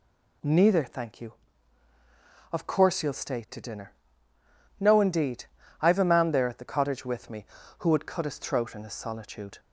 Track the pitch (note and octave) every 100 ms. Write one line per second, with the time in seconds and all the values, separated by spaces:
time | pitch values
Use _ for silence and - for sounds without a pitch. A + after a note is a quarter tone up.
0 | _ _ _ _ D3 D#3+ G#3 F#3 C3+ -
1 | A#2 - A2+ _ _ _ _ _ _ _
2 | _ _ _ _ _ D#3+ - - F#3+ -
3 | D3+ C3 - B2 - B2 A#2+ G#2 G2 _
4 | _ _ _ _ _ _ _ _ G3+ G#3+
5 | G3 E3 C#3+ A#2+ - _ - _ E3 F3+
6 | F3+ E3+ E3 C#3+ B2 A#2 B2 C#3+ C#3+ C3
7 | B2 A#2+ - G#2+ - - - _ E3+ D#3
8 | - - D3+ - - C3 A#2 A2 G#2+ -
9 | A#2 A2+ G#2+ - G2+ - _